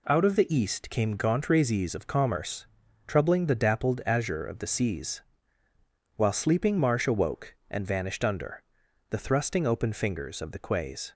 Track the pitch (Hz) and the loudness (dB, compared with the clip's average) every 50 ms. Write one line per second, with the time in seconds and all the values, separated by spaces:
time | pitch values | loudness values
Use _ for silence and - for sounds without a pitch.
0 | _ - 143 160 180 202 196 214 196 - 160 135 104 92 - - - - - 123 | _ 2 2 4 4 4 4 4 2 4 2 0 2 0 -4 -8 -10 -6 -2 0
1 | 113 110 104 101 - 110 113 135 147 - 160 160 151 117 113 98 92 82 - 85 | 0 0 0 0 0 0 0 0 0 2 2 4 4 2 2 0 0 -2 -4 -8
2 | - - - 143 139 123 95 78 73 - - - - _ _ _ _ _ _ _ | -10 -2 0 0 2 2 0 -4 -4 -8 -10 -12 -14 _ _ _ _ _ _ _
3 | _ - - 151 147 170 175 180 180 151 131 107 120 107 110 - - 127 127 123 | _ 2 2 4 4 6 2 2 2 0 0 2 4 2 2 2 0 0 0 0
4 | - - 113 120 113 104 80 78 73 - 90 - - - - - 123 117 92 73 | 0 0 0 0 0 -2 -4 -6 -6 -8 -8 -8 -6 -6 -2 0 0 0 0 -4
5 | 67 - - - _ _ _ _ _ _ _ _ _ _ _ _ _ _ _ _ | -6 -10 -10 -10 _ _ _ _ _ _ _ _ _ _ _ _ _ _ _ _
6 | _ _ _ - 107 101 98 - - 156 170 175 - 208 208 190 143 123 120 120 | _ _ _ 2 2 2 2 0 2 2 2 4 2 2 2 4 2 2 2 2
7 | - 139 117 101 87 78 64 - - - _ _ _ _ - 104 98 90 98 95 | 2 0 2 2 2 0 0 -6 -10 -20 _ _ _ _ -6 -6 -2 -2 -2 -2
8 | 92 95 - - 127 110 101 87 - - - - _ _ _ _ _ _ _ _ | -2 -4 -4 0 0 0 0 -2 -6 -10 -12 -14 _ _ _ _ _ _ _ _
9 | _ _ - - - - 135 143 143 - - 185 160 120 117 - - 113 104 - | _ _ -6 -6 0 0 0 0 0 -2 -2 0 2 0 0 0 0 -4 -2 -2
10 | - 104 92 82 71 67 85 - 90 78 - - - - 107 90 78 67 65 - | -2 -2 -2 -4 -6 -8 -8 -8 -10 -8 -8 -12 -4 -2 -2 -2 -2 -6 -8 -12
11 | - - _ | -12 -12 _